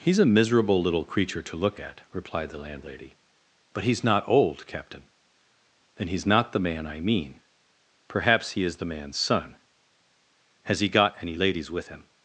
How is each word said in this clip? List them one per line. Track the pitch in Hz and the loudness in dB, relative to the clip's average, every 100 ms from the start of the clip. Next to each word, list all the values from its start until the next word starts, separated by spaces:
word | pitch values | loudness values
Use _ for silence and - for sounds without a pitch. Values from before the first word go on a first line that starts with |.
"He's | - 190 | 2 4
a | |
miserable | 156 104 113 117 104 92 | 6 6 6 4 4 2
little | 87 82 | 2 0
creature | 76 - 92 85 | -2 -2 -2 -4
to | - | -10
look | 82 90 - | -2 -2 -2
at," | 71 - _ | -16 -16 _
replied | 92 - 82 76 | -12 -8 -8 -8
the | 76 | -12
landlady; | 73 71 65 65 67 _ _ _ _ _ _ | -14 -14 -14 -16 -18 _ _ _ _ _ _
"but | 104 | -4
he's | 101 117 | -2 0
not | 120 104 - | 2 2 4
old, | 123 95 71 | 4 4 -2
captain." | - 76 - 67 _ _ _ _ _ _ _ _ _ - | -12 -14 -12 -18 _ _ _ _ _ _ _ _ _ -10
"Then | 90 | -6
he's | 90 | -2
not | 98 107 120 | 2 2 2
the | 107 | -2
man | 87 80 78 | -2 -4 -8
I | 76 | -6
mean. | 92 110 71 65 _ _ _ _ _ _ _ | -2 -2 -2 -14 _ _ _ _ _ _ _
Perhaps | 101 113 113 - | -2 2 2 0
he | - | -2
is | 90 80 | -4 -4
the | |
man's | 85 78 71 - | -8 -8 -10 -6
son? | - 107 - - _ _ _ _ _ _ _ _ _ _ | 0 0 -2 -20 _ _ _ _ _ _ _ _ _ _
Has | - 92 | -6 -2
he | 98 | 2
got | 107 101 - | 4 2 0
any | 85 | -8
ladies | 82 95 90 76 | -2 -2 -2 -6
with | 85 - | -8 -8
him?" | 73 _ _ | -20 _ _